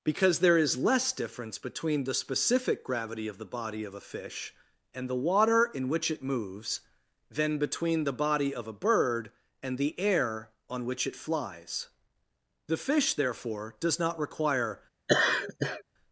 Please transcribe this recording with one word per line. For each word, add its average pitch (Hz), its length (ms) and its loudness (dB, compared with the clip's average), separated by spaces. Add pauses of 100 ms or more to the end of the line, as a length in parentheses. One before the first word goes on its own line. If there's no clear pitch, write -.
Because 160 360 4
there 170 180 8
is 147 200 2
less 233 340 2
difference 113 480 -6
between 147 460 -2
the 127 80 -2
specific - 720 0
gravity 113 440 -4
of 101 100 -6
the 107 80 -8
body 110 380 -4
of 98 100 -8
a 98 80 -10
fish, - 520 -10 (400)
and 127 160 -6
the 127 60 -2
water 214 600 4
in 131 140 -2
which 160 200 0
it 156 140 -4
moves, 110 580 -4 (480)
than 151 300 0
between 160 440 0
the 139 100 0
body 143 400 2
of 120 140 -6
a 110 60 -8
bird, 120 580 2 (300)
and 131 160 -4
the 139 220 0
air 127 500 0 (200)
on 123 160 -4
which 127 200 -2
it 131 100 -4
flies. 110 760 -6 (760)
The 156 100 2
fish, - 380 2
therefore 117 640 -2
does 165 200 0
not 165 180 0
require 139 640 0 (1300)